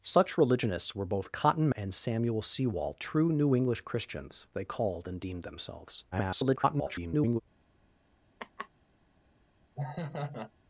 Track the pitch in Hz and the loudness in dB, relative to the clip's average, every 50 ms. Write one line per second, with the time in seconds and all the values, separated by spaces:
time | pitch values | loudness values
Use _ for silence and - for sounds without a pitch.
0 | _ - - 175 190 - - - 151 120 127 123 - 110 90 85 - - - 98 | _ 6 6 6 6 6 6 4 6 6 6 4 4 0 0 0 -4 -4 -4 -4
1 | 98 95 104 98 95 - - - - 147 160 160 156 147 123 - 101 98 92 - | -2 0 0 -2 -2 -4 -4 4 4 4 6 6 2 2 2 0 -2 -4 -4 -2
2 | - 123 113 113 117 117 113 110 104 - - - 131 120 98 85 73 71 - _ | -2 -2 0 0 0 0 0 0 -2 -2 -2 0 0 0 0 0 -2 -4 -6 _
3 | - - - 156 160 170 160 147 147 143 131 123 127 127 117 - - - - 117 | -10 -2 0 2 2 4 4 2 4 4 4 4 4 2 0 -2 -4 -4 -4 -4
4 | - - - 73 67 67 - - - _ _ 92 104 - - - 117 101 87 85 | -4 -4 -6 -10 -10 -8 -8 -10 -10 _ _ -8 -8 -6 -4 -2 0 0 -2 -4
5 | 85 92 90 90 - 92 90 87 85 - - 80 - - - 82 82 - - - | -6 -8 -8 -6 -6 -6 -6 -6 -8 -10 -8 -8 -8 -8 -8 -12 -14 -12 -12 -12
6 | - _ 92 98 101 95 92 - 135 127 131 - - - 151 143 143 - - - | -10 _ -2 -2 0 0 0 0 2 2 2 4 2 2 2 0 -2 -2 -4 -6
7 | 87 85 - 147 147 117 117 117 _ _ _ _ _ _ _ _ _ _ _ _ | -6 -2 0 0 2 2 0 -2 _ _ _ _ _ _ _ _ _ _ _ _
8 | _ _ _ _ _ _ _ _ - - _ - - _ _ _ _ _ _ _ | _ _ _ _ _ _ _ _ -16 -16 _ -16 -16 _ _ _ _ _ _ _
9 | _ _ _ _ _ _ _ _ _ _ _ _ _ _ _ 139 139 - - 175 | _ _ _ _ _ _ _ _ _ _ _ _ _ _ _ -10 -10 -8 -8 -8
10 | 170 139 - 151 139 - - 117 110 - _ _ _ | -8 -8 -6 -8 -8 -6 -8 -10 -12 -12 _ _ _